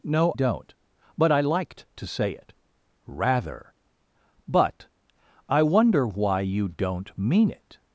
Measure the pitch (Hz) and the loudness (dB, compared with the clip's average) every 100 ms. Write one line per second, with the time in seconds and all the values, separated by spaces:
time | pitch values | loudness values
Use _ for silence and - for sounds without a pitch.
0 | 156 156 170 123 131 76 - _ _ _ | -2 0 0 0 -2 -2 -10 _ _ _
1 | _ - 156 147 143 175 180 - - - | _ 0 2 2 2 -2 -4 -14 -20 -16
2 | 95 - 104 78 - _ _ _ _ _ | -12 -4 -4 -4 -16 _ _ _ _ _
3 | - 71 92 127 82 60 - _ _ _ | -16 -2 0 0 -4 -12 -16 _ _ _
4 | _ _ _ _ - 175 101 _ - _ | _ _ _ _ -2 0 0 _ -20 _
5 | _ _ _ _ - 147 151 190 233 175 | _ _ _ _ -2 2 4 4 4 2
6 | 120 95 104 95 95 101 98 80 92 92 | 0 0 0 0 -2 -2 -4 -2 -4 -4
7 | 98 - 101 185 220 - _ - _ | -8 -4 0 2 2 -2 _ -20 _